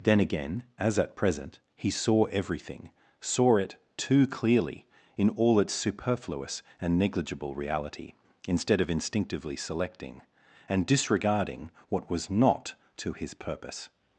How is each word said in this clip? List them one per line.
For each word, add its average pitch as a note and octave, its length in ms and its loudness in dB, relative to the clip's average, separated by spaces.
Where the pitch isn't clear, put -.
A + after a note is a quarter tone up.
Then G#2+ 160 6
again, E2+ 440 -2
as G#2 180 2
at - 180 0
present, D2 440 -2
he - 160 -2
saw A2 340 2
everything, F2 640 -6
saw B2+ 380 4
it F#2+ 180 -2
too C#3 280 4
clearly, A2+ 640 0
in G2+ 140 4
all A2 300 4
its F#2 140 0
superfluous G2 880 -4
and F2 180 2
negligible E2 560 -2
reality, D2 600 -6
instead F#2 340 2
of E2 80 0
instinctively D#2+ 680 -4
selecting, D#2 680 -8
and F#2+ 160 2
disregarding G#2 840 0
what - 200 -4
was E2+ 200 -4
not G#2+ 460 2
to E2+ 140 -6
his D#2 220 -10
purpose. - 560 -12